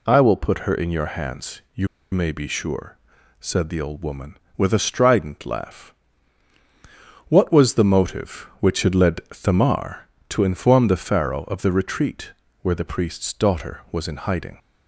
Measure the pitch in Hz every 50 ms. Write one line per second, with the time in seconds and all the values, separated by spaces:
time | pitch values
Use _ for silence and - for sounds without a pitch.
0 | _ - 123 143 135 117 98 - - - 95 - - 104 90 - 85 85 82 80
1 | 76 - - - 73 65 65 - - - - - _ _ _ - 95 - _ _
2 | _ _ 95 92 87 80 76 76 73 69 - - - 80 67 - - - - _
3 | _ _ _ _ _ _ _ _ - - - 92 82 80 87 80 73 73 76 76
4 | 82 76 71 69 67 73 - _ _ _ _ - 101 92 110 101 - - - -
5 | 127 127 123 104 80 78 71 _ - 60 58 52 50 - - - - - _ _
6 | _ _ _ _ _ _ _ _ _ _ _ _ _ _ _ _ - - - -
7 | - - - - _ - 147 180 - - 165 147 135 120 - - 104 98 98 95
8 | 92 85 - - - - - - - - _ _ - 95 - - - 95 90 92
9 | 90 85 82 - _ _ - - - 104 90 90 120 143 - - - - - -
10 | - _ _ _ _ _ - - 101 92 92 - - 120 127 131 123 101 95 87
11 | - - 107 90 76 65 67 71 78 - 98 90 - 98 90 95 95 - - -
12 | 151 131 - - - - - _ _ _ _ _ _ 92 87 87 85 - - -
13 | 90 85 - - - - - _ 107 101 92 80 - - - - - _ - 82
14 | 82 85 76 - - - 92 85 - 50 50 _ _ _ _ _ _